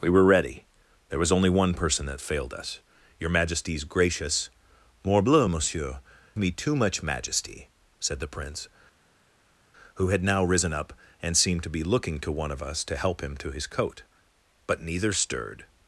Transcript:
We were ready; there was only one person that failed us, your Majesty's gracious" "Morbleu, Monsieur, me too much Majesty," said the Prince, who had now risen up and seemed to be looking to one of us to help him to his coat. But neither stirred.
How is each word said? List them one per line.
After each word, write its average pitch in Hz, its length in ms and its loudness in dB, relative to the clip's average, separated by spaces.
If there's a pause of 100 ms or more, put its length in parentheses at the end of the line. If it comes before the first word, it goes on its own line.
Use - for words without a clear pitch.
We 80 80 2
were 92 140 8
ready; 90 420 4 (440)
there 71 100 -4
was 85 120 2
only 92 200 6
one 92 240 4
person 78 320 -2
that 69 120 -8
failed 67 360 -6
us, - 240 -10 (400)
your 82 100 -2
Majesty's 82 540 0
gracious" 85 680 0 (560)
"Morbleu, 104 420 6
Monsieur, 76 540 -2 (400)
me 92 140 2
too 151 240 -2
much 107 260 0
Majesty," - 640 -6 (300)
said - 220 -6
the 78 120 -8
Prince, 73 360 -10 (1300)
who 92 140 0
had 95 120 2
now 98 220 2
risen 90 300 2
up 76 180 -6 (300)
and 85 160 -2
seemed 85 260 0
to 80 120 -8
be 80 60 -2
looking 87 380 -2
to 80 120 -6
one 76 200 -4
of 69 100 -8
us 69 220 -6
to 76 140 -6
help 92 260 -2
him 71 140 -8
to 69 140 -10
his 73 160 -8
coat. - 360 -4 (640)
But 76 140 -2
neither 87 320 -2
stirred. 55 520 -6 (220)